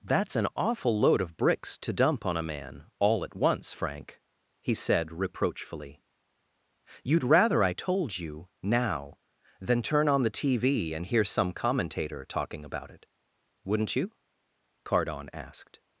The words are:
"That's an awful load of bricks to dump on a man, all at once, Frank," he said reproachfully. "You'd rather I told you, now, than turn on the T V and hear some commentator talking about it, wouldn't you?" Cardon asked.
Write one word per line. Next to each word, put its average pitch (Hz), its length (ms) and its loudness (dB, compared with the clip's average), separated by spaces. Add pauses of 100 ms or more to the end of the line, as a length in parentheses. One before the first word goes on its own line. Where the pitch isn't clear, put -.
"That's 131 320 0
an 107 200 4
awful 131 440 0
load 131 220 4
of 85 160 -6
bricks - 400 0
to - 160 -6
dump 127 320 0
on 87 100 0
a 82 80 0
man, 73 420 -8 (120)
all 104 260 2
at 76 120 -10
once, 123 360 0
Frank," - 480 -6 (400)
he - 140 -2
said 85 380 0
reproachfully. 82 880 -4 (1000)
"You'd 147 200 2
rather 156 400 4
I 92 100 2
told 180 440 -2
you, 80 320 -8 (140)
now, 95 560 -2 (400)
than 117 240 0
turn 151 260 2
on 139 140 4
the 113 120 0
T 135 220 0
V 104 380 0
and 85 100 -4
hear 110 180 2
some 92 300 0
commentator 82 720 -2
talking 76 400 -6
about 71 240 -8
it, 82 160 -20 (580)
wouldn't 107 320 0
you?" 175 160 0 (720)
Cardon 80 500 0
asked. - 480 -14 (180)